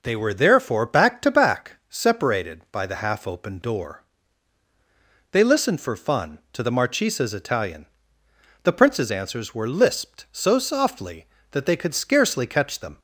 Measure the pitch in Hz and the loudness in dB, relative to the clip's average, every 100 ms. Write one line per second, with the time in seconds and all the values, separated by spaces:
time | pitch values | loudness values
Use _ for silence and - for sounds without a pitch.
0 | - 113 110 98 160 254 - 110 113 151 | -4 -4 -4 2 6 6 4 -2 2 4
1 | 226 240 285 294 226 - - - _ - | 4 2 2 4 2 0 -8 -20 _ 0
2 | 226 226 139 101 80 82 _ 104 95 95 | 0 2 0 0 -4 -12 _ -6 -6 -4
3 | 107 104 101 90 104 95 120 107 76 - | -4 -4 -6 -10 -10 -8 -6 -6 -6 -14
4 | _ _ _ _ _ _ _ _ _ _ | _ _ _ _ _ _ _ _ _ _
5 | _ _ _ 185 226 302 - 170 - 110 | _ _ _ 2 4 4 2 -4 -4 -6
6 | - 135 80 78 _ - 117 123 123 - | -2 -2 -4 -12 _ -4 -2 0 0 0
7 | 220 - 120 101 - 120 101 78 76 _ | -2 -2 -4 -4 -4 -4 -4 -8 -20 _
8 | _ _ _ _ _ _ - 175 285 - | _ _ _ _ _ _ -2 4 4 4
9 | 113 98 95 120 107 113 110 165 247 - | -2 -4 -4 -8 -8 -6 -4 2 2 2
10 | - - - - 185 247 262 277 277 - | -12 -18 -18 -4 0 0 0 -2 -2 -2
11 | 90 82 _ _ _ 143 135 165 170 - | -14 -14 _ _ _ -4 -2 -2 -2 -6
12 | - 285 240 - 120 151 139 - 82 73 | 0 2 2 -2 0 0 0 -6 -14 -16